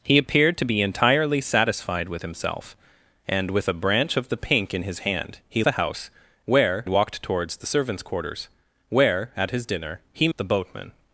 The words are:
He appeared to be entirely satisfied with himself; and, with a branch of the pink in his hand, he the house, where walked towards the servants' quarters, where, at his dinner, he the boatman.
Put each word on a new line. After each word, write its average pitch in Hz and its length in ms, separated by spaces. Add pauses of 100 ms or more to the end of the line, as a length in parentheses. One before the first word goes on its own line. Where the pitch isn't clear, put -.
He 143 140
appeared 151 400
to - 80
be 110 160
entirely 139 600
satisfied 95 680
with 85 120
himself; 85 540 (520)
and, 95 240
with 98 160
a 95 60
branch 98 440
of 123 120
the 117 80
pink 110 360
in 87 100
his 95 160
hand, - 480
he 113 160
the 143 80
house, - 380 (360)
where 113 440
walked 98 320
towards 87 360
the - 100
servants' 127 360
quarters, 80 460 (400)
where, 113 460
at 98 160
his 123 140
dinner, 82 360 (120)
he 160 240
the 101 80
boatman. 98 480 (200)